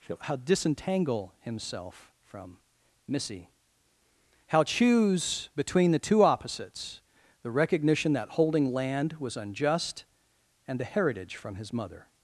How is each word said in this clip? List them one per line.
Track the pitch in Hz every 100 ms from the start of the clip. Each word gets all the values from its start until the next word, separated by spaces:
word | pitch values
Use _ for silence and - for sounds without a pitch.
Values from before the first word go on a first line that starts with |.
| - -
How | -
disentangle | 139 127 190 165 143 - 190 151 113 92 _
himself | 120 110 - 104 90 - - _
from | _ 101 92 90 _ _ _ _ -
Missy? | 139 - 98 87 _ _ _ _ _ _ _ _ _ _
How | 160
choose | 151 - 240 240 214 180 - - - -
between | - 185 180
the | 156
two | - 214
opposites | 185 131 - - 95 - - - _ _ _ _
the | 120
recognition | 123 160 170 151 151 160
that | 139 104
holding | - 160 156 135
land | 127 131 139 156 156
was | 127 117
unjust | 104 101 147 165 - - - _ _ _ _ _ -
and | 127
the | 123
heritage | 214 170 104 92 -
from | 113 98
his | 107
mother? | 117 98 85 - _